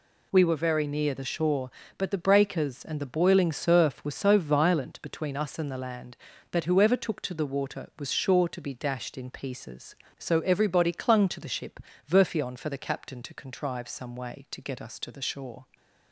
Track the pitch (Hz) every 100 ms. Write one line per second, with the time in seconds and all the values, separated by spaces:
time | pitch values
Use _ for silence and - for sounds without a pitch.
0 | _ _ _ 190 175 151 165 156 147 147
1 | 147 135 131 - 156 143 131 - - _
2 | 190 185 196 202 208 170 147 123 - 151
3 | 135 156 180 196 175 151 - 175 156 -
4 | 147 - 202 208 151 147 165 165 123 -
5 | - - 151 139 147 - 147 131 131 123
6 | 123 - - - _ - 165 180 208 247
7 | - - - 160 143 139 135 139 135 -
8 | 139 - - 180 175 - 143 127 143 131
9 | - - 123 - 135 123 - 127 - -
10 | _ _ - 165 - 180 208 175 175 -
11 | - 220 190 - 139 - 123 - - -
12 | - 185 180 160 123 123 156 139 - -
13 | - 123 - - 135 - 139 127 123 -
14 | 123 120 123 - - - 131 131 120 -
15 | - 110 - - 131 113 - _ _ _
16 | _